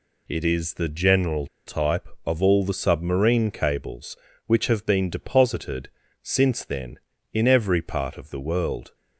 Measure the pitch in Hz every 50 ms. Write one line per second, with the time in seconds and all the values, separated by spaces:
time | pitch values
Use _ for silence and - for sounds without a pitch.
0 | _ _ _ _ _ - 73 80 78 82 85 85 80 - - - 85 78 76 80
1 | 90 95 95 95 90 85 78 76 73 - _ _ _ - - 78 76 73 82 87
2 | _ - - - - 80 82 78 95 98 101 101 95 92 95 - - 95 87 80
3 | 85 87 90 92 104 113 120 117 113 107 - - 85 73 73 69 - 65 60 58
4 | - - - _ _ _ _ _ _ - 113 117 - - 117 104 _ - 101 95
5 | 95 90 85 82 _ - - 131 131 117 - 82 - - 67 64 67 - _ _
6 | _ _ _ _ _ - - - 139 135 120 - - _ 76 67 64 60 - -
7 | _ _ _ _ _ _ - 110 113 127 131 123 107 98 90 85 - - - 73
8 | 67 67 - - 69 - - 69 67 76 85 90 85 76 67 58 58 - _ _
9 | _ _ _